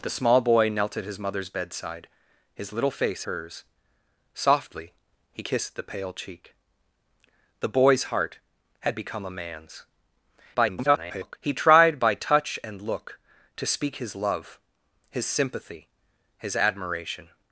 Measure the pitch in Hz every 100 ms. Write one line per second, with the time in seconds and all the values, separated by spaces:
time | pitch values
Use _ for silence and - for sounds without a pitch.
0 | 127 - 123 127 120 117 110 107 104 110
1 | 98 98 101 98 92 95 90 - 87 85
2 | - _ _ _ _ - 101 107 135 -
3 | 120 92 - 87 82 - _ _ _ _
4 | _ _ _ - - 143 - 80 82 _
5 | _ _ _ - 101 123 - - - 101
6 | 95 - - 87 - _ _ _ _ _
7 | _ _ _ _ _ _ 113 131 135 131
8 | - 110 82 - _ _ _ _ 139 110
9 | 104 107 98 92 85 80 80 - - _
10 | _ _ _ _ - - 113 92 131 -
11 | 85 95 - - 147 131 160 160 165 143
12 | 113 104 - 151 - - 107 101 104 101
13 | - - _ _ _ - 123 - 143 -
14 | 117 101 104 87 - - _ _ _ _
15 | _ 131 - - 135 120 - 82 _ _
16 | _ _ _ _ 107 107 104 101 90 85
17 | 85 - 80 _ _